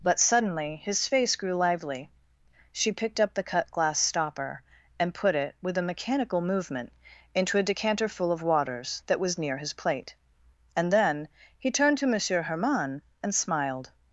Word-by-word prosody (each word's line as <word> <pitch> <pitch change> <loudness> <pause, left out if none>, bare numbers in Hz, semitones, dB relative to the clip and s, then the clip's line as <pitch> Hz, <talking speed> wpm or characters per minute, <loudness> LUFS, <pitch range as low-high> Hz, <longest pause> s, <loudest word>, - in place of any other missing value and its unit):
But 180 -1 +3
suddenly 165 -10 +4
his 200 +5 0
face 260 -4 +3
grew 185 -2 -3
lively; 170 -7 -1 0.6
she 215 - +1
picked 225 +2 -4
up 210 -1 +3
the 195 - -2
cut 175 -2 -1
glass 155 -2 +1
stopper 145 -4 0 0.3
and 175 0 0
put 195 0 +2
it, 145 0 -2
with 185 0 -4
a - - +3
mechanical 190 +4 -1
movement, 175 - -3 0.4
into 185 +1 +2
a 200 - +5
decanter 215 +2 +1
full 180 -4 -2
of 170 -1 -1
waters 145 -6 0
that - - +2
was 180 -1 0
near 145 -5 -3
his 145 +1 -5
plate, - - -4 0.6
and 170 +3 0
then 155 -8 +3 0.3
he 260 - 0
turned 285 +3 +5
to 275 0 0
Monsieur 195 -7 +2
Hermann 160 - -1 0.2
and 200 - -2
smiled. 135 -6 0
180 Hz, 170 wpm, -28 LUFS, 150-205 Hz, 0.6 s, a